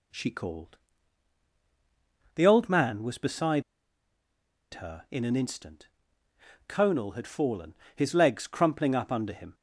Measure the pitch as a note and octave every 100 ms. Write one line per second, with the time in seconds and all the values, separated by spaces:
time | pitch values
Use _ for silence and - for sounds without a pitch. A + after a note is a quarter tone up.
0 | _ - B2 - F2+ E2 D#2 _ _ _
1 | _ _ _ _ _ _ _ _ _ _
2 | _ _ _ - F3+ A3+ A#3 F3+ B2 G#2
3 | A#2 - C#3 - E3 D3+ - _ _ _
4 | _ _ _ _ _ _ _ - F2 D#2+
5 | - C3 A#2+ B2+ B2+ - D#2+ D#2 - _
6 | _ _ _ _ - - - - G#3 D#3
7 | G2+ G#2+ A2+ - C#3+ G2+ D#2+ - - -
8 | C#3+ E3+ D#3+ G#2+ - - E3 C#3+ D3 C3
9 | A2 A#2+ G#2 G2+ E2+ -